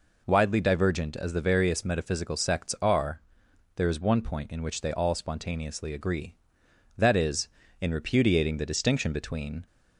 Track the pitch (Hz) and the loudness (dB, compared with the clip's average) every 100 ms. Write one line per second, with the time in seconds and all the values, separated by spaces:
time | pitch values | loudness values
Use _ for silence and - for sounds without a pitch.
0 | _ _ - 95 107 110 95 90 95 85 | _ _ 2 4 6 4 2 4 4 2
1 | 78 - 87 85 85 92 92 82 90 82 | -4 -4 -4 -2 2 4 4 0 -2 -4
2 | - 87 85 78 - 85 - - 104 90 | -2 -4 -4 -4 -2 -2 -4 -2 2 2
3 | 71 78 _ _ _ _ _ - 87 78 | 0 -8 _ _ _ _ _ -2 0 0
4 | 95 113 113 76 71 82 80 - 80 76 | 2 2 0 -6 -6 -6 -6 -4 -4 -2
5 | 87 82 - 78 - 82 76 - 80 73 | 0 -2 -4 -6 -6 -6 -6 -8 -8 -6
6 | 92 85 78 - _ _ _ _ _ - | -4 -4 -6 -18 _ _ _ _ _ 2
7 | 113 101 78 71 - _ _ _ 90 80 | 4 4 2 -2 -8 _ _ _ -2 -2
8 | - 127 117 85 76 76 76 78 - 139 | 0 2 4 4 2 -2 -4 -2 0 0
9 | 85 73 - 80 73 78 - _ _ | -2 -4 -6 -8 -6 -10 -12 _ _